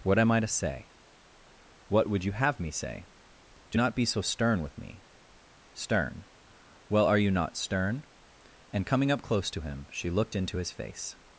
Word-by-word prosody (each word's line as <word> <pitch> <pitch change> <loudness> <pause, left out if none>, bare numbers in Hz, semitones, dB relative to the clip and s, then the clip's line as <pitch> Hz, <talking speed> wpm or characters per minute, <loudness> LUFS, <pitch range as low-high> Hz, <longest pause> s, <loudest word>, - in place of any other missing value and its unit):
What 95 0 +4
am 115 0 +7
I 115 - +6
to 110 - 0
say? 65 - -2 1.0
What 105 +1 +4
would 100 -3 0
you 100 - -1
have 135 +6 +1
me 80 -3 -5
say? - - -6 0.6
Do 110 - +1
not 120 +1 +3
be 125 - +3
so 115 -2 +1
stern 115 +1 +2
with 75 -2 -8
me." - - -15 0.7
"Stern!" - - -2 0.6
"Well, 105 0 +6
are 105 - +6
you 105 -1 +4
not 90 -4 0
stern?" 100 +9 -1 0.7
And 100 -2 0
coming 135 +4 +3
up 140 - +1
close 100 -5 0
to - - -6
him, 70 -2 -9
she 85 - -4
looked 110 +3 0
into 90 -1 -2
his 90 -1 -3
face. - - -8
105 Hz, 185 wpm, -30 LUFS, 90-115 Hz, 1.0 s, am